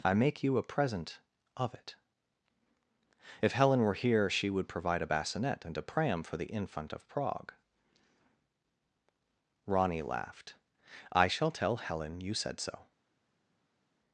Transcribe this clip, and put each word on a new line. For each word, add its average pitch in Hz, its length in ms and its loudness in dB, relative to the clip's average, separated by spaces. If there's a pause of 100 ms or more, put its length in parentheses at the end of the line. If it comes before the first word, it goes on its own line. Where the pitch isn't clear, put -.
I 95 120 4
make 131 260 2
you 135 160 2
a 104 60 2
present 113 560 -2 (360)
of - 200 -4
it. - 200 -16 (1500)
If 107 100 4
Helen 135 300 6
were 101 140 4
here 110 340 4
she - 200 0
would 95 180 0
provide 87 340 -2
a 80 60 -2
bassinet 80 600 -2
and 82 100 -8
a 80 60 -2
pram 107 420 -2
for - 140 -8
the 82 80 -4
Infant 90 480 -6
of - 160 -14
Prague." - 460 -6 (2000)
Ronnie 92 380 2
laughed. 60 500 -8 (600)
"I 90 140 6
shall 156 240 0
tell 107 260 -2
Helen 82 420 -6
you 95 140 -6
said - 260 -6
so." - 260 -10 (1300)